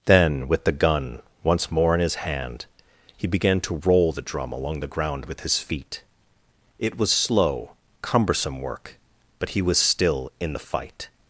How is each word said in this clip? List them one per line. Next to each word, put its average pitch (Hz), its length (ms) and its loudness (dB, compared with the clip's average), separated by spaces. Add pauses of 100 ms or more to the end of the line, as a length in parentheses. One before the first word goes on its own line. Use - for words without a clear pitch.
Then, 76 440 4
with 80 160 2
the 87 80 4
gun 71 480 0 (240)
once 85 260 2
more 82 240 4
in 87 60 2
his 85 160 0
hand, 65 500 -8 (500)
he - 120 -4
began 95 340 2
to 78 220 -6
roll 90 280 6
the 69 100 -6
drum 65 320 -6
along 71 280 -6
the 69 60 -6
ground 73 400 -4
with - 140 -12
his - 180 -4
feet. - 440 -8 (760)
It 110 200 -4
was 110 120 0
slow, 76 640 0 (280)
cumbersome 87 580 0
work, 64 380 -10 (420)
but - 100 -6
he 98 120 -2
was 87 160 2
still 71 600 0
in 78 140 -4
the 67 80 -6
fight. - 500 -8 (200)